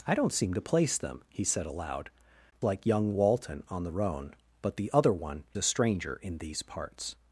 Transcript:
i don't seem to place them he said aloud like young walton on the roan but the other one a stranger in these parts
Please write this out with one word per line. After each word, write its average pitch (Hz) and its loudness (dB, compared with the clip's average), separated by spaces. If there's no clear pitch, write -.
i 180 4
don't 247 2
seem 92 0
to 101 -2
place 165 2
them 64 -6
he - -4
said 90 0
aloud 76 -6
like 98 0
young 107 2
walton 101 2
on 92 -4
the 82 -4
roan 80 -4
but 101 -2
the 101 -4
other 139 6
one 80 -6
a 98 -4
stranger 98 0
in 87 -8
these 78 -8
parts - -12